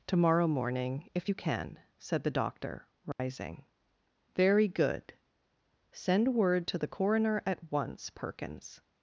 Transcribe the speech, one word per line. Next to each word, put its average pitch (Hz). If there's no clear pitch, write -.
Tomorrow 170
morning, 127
if 180
you 196
can," -
said 156
the 151
doctor, 113
rising. 131
"Very 202
good. 156
Send 220
word 180
to 160
the -
coroner 214
at 170
once, 139
Perkins. -